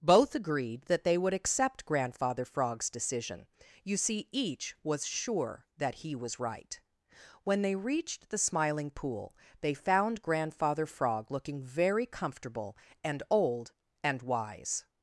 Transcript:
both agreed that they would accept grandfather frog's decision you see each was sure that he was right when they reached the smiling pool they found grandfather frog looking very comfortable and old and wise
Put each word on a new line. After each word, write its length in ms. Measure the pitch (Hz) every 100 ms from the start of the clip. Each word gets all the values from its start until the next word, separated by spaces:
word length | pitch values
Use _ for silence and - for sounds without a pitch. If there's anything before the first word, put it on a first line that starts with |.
both 320 | 160 190 285
agreed 500 | 285 165 147 120 120
that 200 | - 170
they 140 | 180 175
would 160 | 185
accept 520 | 185 - - 262 -
grandfather 580 | - 147 123 - 127 123
frog's 460 | 123 - 123 113 -
decision 580 | 120 - 123 113 90 - _ - -
you 140 | 190 196
see 300 | - 214 -
each 440 | 180 196 127 - -
was 240 | 156 147
sure 640 | - - - 202 117 - _ -
that 180 | 139
he 200 | - 160
was 240 | 135 120 -
right 420 | 120 110 - - _ _ _ - - -
when 200 | - 196
they 120 | 196
reached 540 | 190 214 302 - - -
the 80 | 214
smiling 540 | - 170 151 151 147
pool 440 | - 143 110 98 _ - -
they 140 | 151
found 480 | 143 - 190 214 220
grandfather 640 | - 160 156 - 151 151
frog 460 | 156 - 127 110 110
looking 300 | 135 - 143
very 440 | 131 139 180 214
comfortable 720 | 247 - 160 - 123 117 104 - - -
and 200 | 156 143 -
old 440 | 214 160 120 117 _ _ _
and 200 | 147 131
wise 640 | 123 120 107 92 - - - _